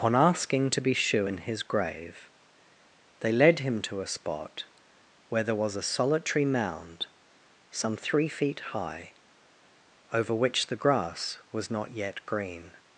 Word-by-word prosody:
On 115 +1 +4
asking 135 -3 +4
to 140 - +2
be 130 -1 +2
shewn 100 -5 +2
his 105 +6 -5
grave, 85 -4 -4 0.9
they 115 - 0
led 150 +8 +8
him 125 -6 -2
to 100 -1 -4
a - - -8
spot - - -6 0.6
where 115 -1 +1
there 115 0 0
was 105 -1 -1
a 100 - -5
solitary 150 - +2
mound 90 - -2 0.6
some 110 -1 -2
three 150 +6 +1
feet 145 -1 -2
high, - - -7 1.0
over 115 0 +1
which 125 +3 +2
the - - -4
grass 120 - +1
was 110 -4 -5
not 105 0 -4
yet 100 -4 -6
green. 90 -6 -6
115 Hz, 145 wpm, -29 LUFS, 100-135 Hz, 1.0 s, led